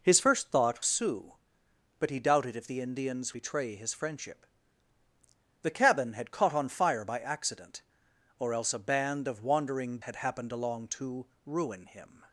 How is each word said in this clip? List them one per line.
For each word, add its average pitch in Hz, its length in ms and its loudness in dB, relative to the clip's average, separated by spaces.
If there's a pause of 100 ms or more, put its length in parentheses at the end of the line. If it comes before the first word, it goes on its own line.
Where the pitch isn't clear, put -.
His 180 180 8
first - 320 4
thought 120 360 4
Sioux. 123 520 -2 (600)
But 151 120 0
he 139 80 -4
doubted 123 360 4
if 117 120 -8
the 127 140 -4
Indians 127 560 -4
betray 123 440 -4
his 110 180 -6
friendship. - 520 -8 (1160)
The 160 80 0
cabin 151 420 4
had 113 180 -8
caught 175 220 4
on 143 160 0
fire 143 340 2
by 113 160 -4
accident 113 640 -6 (560)
or 120 160 -2
else 117 200 0
a 127 60 -4
band 139 500 0
of 107 140 -8
wandering 131 580 0
had 117 160 -10
happened 123 340 -4
along 117 340 -4
to 127 400 -8 (180)
ruin 143 420 -4
him. - 360 -20 (100)